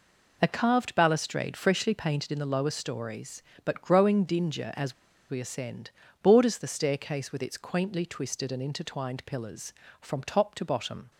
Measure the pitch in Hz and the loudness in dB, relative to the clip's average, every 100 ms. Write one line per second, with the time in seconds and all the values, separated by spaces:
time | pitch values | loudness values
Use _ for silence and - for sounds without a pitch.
0 | _ _ _ _ 170 - 240 247 - - | _ _ _ _ 0 2 4 4 2 4
1 | 165 156 - 143 - - - 185 - 214 | 4 4 -2 -6 -6 0 2 2 0 0
2 | 165 147 - 147 143 135 147 - - 120 | 0 -2 -2 -4 0 0 0 -2 -6 -6
3 | 113 110 131 - _ - - - - 180 | -6 -8 -12 -18 _ -6 -6 -6 4 6
4 | 202 208 175 170 175 131 117 - 139 - | 6 4 2 0 -2 -4 -6 -4 -6 -6
5 | _ _ _ 131 120 - 120 117 113 _ | _ _ _ -8 -6 -8 -8 -10 -16 _
6 | - _ 185 226 240 - 143 - 151 139 | -20 _ 8 10 8 0 -8 -2 -2 -2
7 | - 143 131 139 131 - - 180 190 175 | -4 -8 -6 -8 -8 -10 -6 -4 -2 -4
8 | 175 - 135 - 131 127 135 139 165 143 | -6 -6 -6 -6 -6 -4 -6 -6 -8 -8
9 | 131 127 - 131 110 80 - _ - - | -6 -8 -8 -8 -8 -12 -14 _ -20 -20
10 | - 135 - 202 202 - 170 127 - 113 | -8 -8 0 2 2 -2 -4 -4 -4 -10
11 | 127 | -14